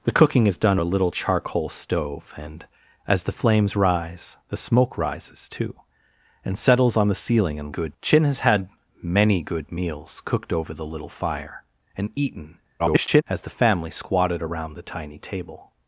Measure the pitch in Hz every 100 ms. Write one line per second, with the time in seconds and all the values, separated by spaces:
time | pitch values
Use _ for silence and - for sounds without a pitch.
0 | - - 156 131 107 90 107 95 85 95
1 | 90 - - 90 - 87 80 - - 87
2 | 73 71 - - 76 80 - _ _ _
3 | - 98 - - 117 107 104 104 95 87
4 | 82 87 - - _ 101 - 117 127 -
5 | 78 76 - - - - 113 - _ _
6 | _ _ _ _ - 95 - 123 123 110
7 | 104 95 - 117 87 73 73 73 80 -
8 | - 156 151 131 127 104 95 _ _ _
9 | 87 92 107 95 78 82 78 85 87 76
10 | 78 - - 110 - 82 80 85 78 78
11 | 78 - 87 73 71 - _ _ _ -
12 | 101 - 139 - 80 - _ _ 95 -
13 | - 147 - 90 - - 120 92 82 -
14 | - 95 90 85 82 82 78 76 - -
15 | 76 76 - 98 82 78 - _